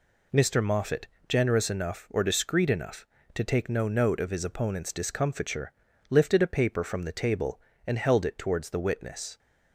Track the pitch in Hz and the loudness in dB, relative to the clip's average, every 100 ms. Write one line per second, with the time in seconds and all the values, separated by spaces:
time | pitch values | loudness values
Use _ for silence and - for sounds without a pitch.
0 | _ _ _ 139 131 127 104 104 - - | _ _ _ 2 4 2 2 0 0 -6
1 | - _ _ 123 123 117 - 98 87 - | -8 _ _ 2 4 2 2 -2 -4 -6
2 | - 104 95 - - 165 170 95 57 - | -4 0 2 0 0 2 2 0 -4 -14
3 | - _ _ - 113 123 - 117 110 107 | -20 _ _ -6 0 0 0 -2 0 2
4 | 120 90 90 95 90 - 113 95 82 - | 2 2 -2 -2 -4 -2 -2 -2 -6 -6
5 | - - 143 - - 78 67 _ _ _ | -6 -2 -4 -2 -6 -6 -8 _ _ _
6 | _ 131 - 185 180 - 117 - 87 92 | _ 4 6 2 2 2 0 0 -4 -4
7 | 85 - 120 104 67 - _ _ - 117 | -6 -4 -2 0 -2 -6 _ _ -6 -2
8 | 139 120 87 - 98 87 80 87 92 - | 2 2 2 -4 -2 -2 -2 -4 -2 -4
9 | 58 - - - _ _ _ | -6 -12 -12 -14 _ _ _